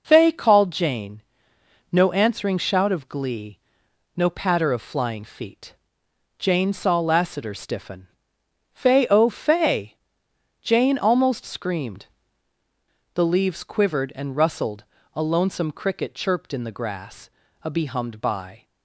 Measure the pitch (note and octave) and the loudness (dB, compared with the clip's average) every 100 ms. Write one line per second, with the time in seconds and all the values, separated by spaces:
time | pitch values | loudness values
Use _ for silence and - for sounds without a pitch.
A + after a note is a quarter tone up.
0 | - D#4 E4 E4 - G3+ G3 - E3 B2 | 8 8 8 4 6 6 4 0 -2 -2
1 | G2+ G#2+ _ _ _ _ _ _ _ F3 | -8 -12 _ _ _ _ _ _ _ 2
2 | F#3+ F#3+ A3 A3 G3+ F#3 - F#3 G3+ F3 | 2 4 0 0 -2 -2 0 0 0 -2
3 | - C#3+ C3+ A#2 G#2 G2+ _ _ _ _ | -6 -6 -4 -4 -8 -16 _ _ _ _
4 | _ - F3 F3 F#3+ F3 D#3 A#2+ - C#3+ | _ -2 -2 0 -2 0 0 -2 -4 -4
5 | A#2+ A2 G#2+ - G#2 - - _ _ _ | -4 -4 -12 -12 -12 -12 -20 _ _ _
6 | _ _ _ _ - F3+ F#3+ G3 G3+ F3 | _ _ _ _ 0 0 0 -2 0 0
7 | E3 D#3+ F3+ - A2 G2 - G#2 - F#2 | 2 0 0 -6 -8 -10 -8 -8 -8 -16
8 | F#2 _ _ _ _ _ _ _ B3 C4 | -16 _ _ _ _ _ _ _ 2 4
9 | C4 G3+ A3+ - - E4+ D4 B2+ G#2 _ | 4 4 4 0 0 2 2 0 -6 _
10 | _ _ _ _ _ _ - A3+ C4 C#4 | _ _ _ _ _ _ 0 2 2 2
11 | G#3 B3 C4 B3+ - - F3+ E3+ B2+ G2 | 2 2 2 -2 -8 -8 -6 -4 -6 -10
12 | - _ _ _ _ _ _ _ _ _ | -18 _ _ _ _ _ _ _ _ _
13 | _ - E3+ F#3 F#3+ E3 - - G3+ D3+ | _ -2 0 2 0 -4 -8 0 0 0
14 | C3+ C3+ C#3+ C3 D#3+ - A#2 G#2+ _ _ | -4 -6 -6 0 0 0 -6 -6 _ _
15 | _ - D#3 E3 F#3 - D#3 - G3 - | _ -6 0 0 0 -2 -6 -2 -6 -4
16 | B2+ - - F3+ _ B2+ A#2 G#2 A2+ G2 | -8 -4 -4 -4 _ -6 -6 -6 -6 -6
17 | F#2+ - - _ _ _ D#3+ D3+ D3 B2 | -12 -20 -20 _ _ _ -6 -4 -2 -4
18 | A#2+ A2 B2 G2+ F#2 G2+ _ _ | -6 -4 -4 -4 -8 -18 _ _